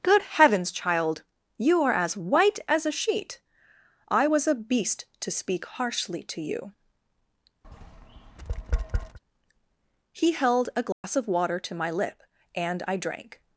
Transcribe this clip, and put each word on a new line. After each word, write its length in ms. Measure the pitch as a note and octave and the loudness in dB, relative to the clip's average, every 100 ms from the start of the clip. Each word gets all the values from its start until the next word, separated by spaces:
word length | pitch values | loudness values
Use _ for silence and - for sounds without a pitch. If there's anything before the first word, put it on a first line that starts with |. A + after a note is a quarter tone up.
"Good 180 | F#4 G4+ | 6 4
heavens, 500 | - - D#4 G3+ F3 | 4 6 8 8 -2
child, 520 | - F3+ E3+ D#3+ D#3+ _ _ _ - | -4 0 2 2 -2 _ _ _ -2
you 240 | B3 F4 | 2 4
are 100 | C#4 | 4
as 240 | G3+ F3 G#3 | 2 0 -4
white 420 | E3+ D4 G4+ - - | 0 4 4 2 -2
as 180 | D#4 | 0
a 60 | D#4 | 0
sheet! 500 | - - D#4 - - _ _ _ _ _ _ _ | -2 -2 -2 -4 -16 _ _ _ _ _ _ _
I 180 | G#3 | 2
was 220 | D4 D4+ D#4 | 4 2 2
a 80 | |
beast 520 | C4 A3 B3 F#3 - - _ | -2 0 0 0 -6 -12 _
to 100 | - | -8
speak 340 | - - F3+ | -6 -4 -4
harshly 580 | - - B3 A#3 - E3+ | -4 -4 -4 -4 -6 -8
to 180 | - - | -8 -8
you." 320 | D#3 - G3+ _ _ _ _ _ _ _ _ _ - - - - - - - - - - - - D#5+ - E5+ - _ _ _ _ _ _ _ _ _ | -4 -6 -6 _ _ _ _ _ _ _ _ _ -20 -20 -20 -20 -20 -20 -20 -18 -10 -10 -2 -2 0 -4 -4 -18 _ _ _ _ _ _ _ _ _
He 200 | - E4 | 0 0
held 380 | D#4+ C4 B3 B3 - | 2 2 2 0 -4
a 80 | |
glass 320 | A#3 - - C#4 | -4 -8 -2 -4
of 120 | A3+ | 0
water 320 | F3 F3 F3 | 0 0 -4
to 160 | - E3+ | -6 -6
my 160 | E3 | -4
lip 300 | D#3+ C#3 - _ _ _ - | -2 -4 -6 _ _ _ -6
and 280 | E3+ F3+ - | -4 -4 -4
I 100 | F#3+ | -4
drank. 440 | F#3 - - - _ | -4 -8 -16 -20 _